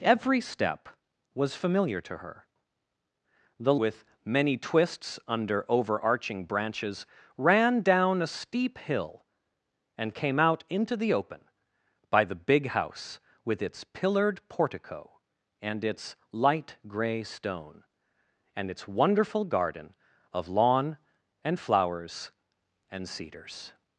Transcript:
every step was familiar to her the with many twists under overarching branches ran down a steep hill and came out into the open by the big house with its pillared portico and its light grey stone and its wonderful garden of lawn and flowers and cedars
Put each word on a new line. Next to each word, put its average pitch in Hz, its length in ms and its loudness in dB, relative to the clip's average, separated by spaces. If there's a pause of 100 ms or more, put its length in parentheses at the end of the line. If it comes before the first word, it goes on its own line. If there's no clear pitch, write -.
every 247 400 4
step - 480 -2 (460)
was 135 200 0
familiar 175 460 0
to 85 160 -10
her - 300 -14 (1120)
the 131 180 4
with 110 260 0 (200)
many 135 340 2
twists - 600 0 (100)
under 107 400 0
overarching 110 760 0
branches 101 600 -4 (300)
ran 220 460 4
down 185 400 4
a 160 60 -2
steep - 500 -4
hill 92 460 -4 (760)
and 110 160 -4
came 139 240 0
out 160 320 4
into 214 260 -2
the 214 160 -2
open 98 280 -2 (720)
by 107 120 6
the 92 120 -4
big 139 320 2
house - 520 -6 (240)
with 107 160 -2
its - 240 -6
pillared 202 640 -2
portico - 680 -6 (420)
and 104 240 -4
its 110 320 -4 (160)
light 139 440 0 (100)
grey 113 380 -4
stone 85 580 -10 (720)
and 98 140 -4
its - 180 -10
wonderful 196 560 2
garden 85 520 -4 (360)
of 87 160 -6
lawn 127 480 2 (480)
and 170 140 -2
flowers 87 720 0 (640)
and 92 160 -8
cedars - 640 -14 (280)